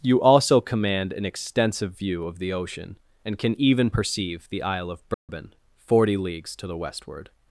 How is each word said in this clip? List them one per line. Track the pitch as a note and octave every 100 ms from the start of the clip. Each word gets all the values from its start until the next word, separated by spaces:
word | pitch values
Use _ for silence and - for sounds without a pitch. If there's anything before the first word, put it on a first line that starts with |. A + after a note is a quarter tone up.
You | B2+ B2
also | C3 C#3 - C3
command | - A2+ G#2 F#2+ F#2+
an | -
extensive | G2 - - - A2+ - G2+
view | F2+ G2 F2
of | E2+ F2
the | F#2
ocean, | F#2 F2 - F2+ F2+ _ _
and | A2 G2+
can | A#2 A2+
even | C#3 B2+ A#2+
perceive | A2 G2+ - F2+ E2+ -
the | G2
Isle | F#2 F#2 F2
of | F2 _
Bourbon, | - - D#2+ - _ _ _ -
forty | A2+ G#2+ G2
leagues | F#2 E2 - -
to | F#2
the | E2+
westward. | D2+ - - C#2+ - _ _